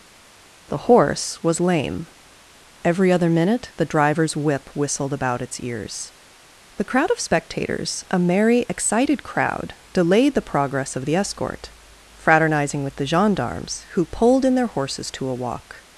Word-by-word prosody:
The - - -6
horse 240 -3 +4
was 165 0 +1
lame; 175 -3 0 0.8
every 180 +2 +3
other 175 -1 +3
minute 170 +9 +1
the 165 - 0
driver's 150 0 +2
whip 145 -3 -2
whistled 145 0 -2
about 130 -3 -2
its 125 - -8
ears. 120 -5 -8 0.6
The 210 - -3
crowd 260 - +1
of 475 -1 0
spectators, - - -2
a 190 - +1
merry, 210 +7 +3
excited 245 - +1
crowd, - - -3 0.2
delayed 200 +11 +4
the 220 -1 -2
progress 140 -2 -2
of 130 - -5
the 150 +4 0
escort, 200 +2 -4 0.4
fraternizing 155 -3 +3
with 140 0 -7
the 140 - -4
gendarmes, 180 +7 -1
who 180 -5 -1
pulled 250 +10 +3
in 260 - +4
their 250 -2 +1
horses 135 -7 -5
to 130 - -7
a 130 - -3
walk. 125 -1 -9
165 Hz, 150 wpm, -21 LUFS, 140-210 Hz, 0.8 s, horse